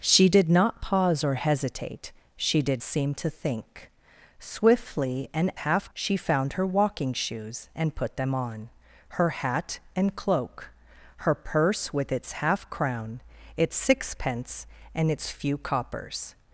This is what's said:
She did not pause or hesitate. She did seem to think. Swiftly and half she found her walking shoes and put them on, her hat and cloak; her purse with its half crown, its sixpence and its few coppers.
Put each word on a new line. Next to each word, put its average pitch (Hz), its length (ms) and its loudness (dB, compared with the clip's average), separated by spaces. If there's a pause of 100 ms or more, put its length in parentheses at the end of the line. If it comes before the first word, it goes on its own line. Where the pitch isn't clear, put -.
She - 260 6
did 180 200 6
not 180 320 4
pause 185 420 2
or 139 120 2
hesitate. 131 760 -4 (240)
She - 280 0
did 127 200 0
seem 143 320 -2
to 160 160 -4
think. - 600 -6 (480)
Swiftly 139 960 2
and 165 240 2
half - 360 -2
she - 240 -2
found 139 360 0
her 190 120 0
walking 190 480 0
shoes - 640 -8
and 156 200 0
put - 220 -2
them 135 160 0
on, 113 360 -4 (400)
her 170 200 2
hat 135 500 -4 (160)
and 196 200 0
cloak; - 560 -2 (460)
her 151 180 2
purse - 580 0
with 139 180 -2
its 127 220 -4
half - 360 -2
crown, 120 520 -4 (360)
its 160 200 0
sixpence - 880 -2 (300)
and 160 160 2
its 151 180 -4
few 143 280 -2
coppers. 117 760 -6 (200)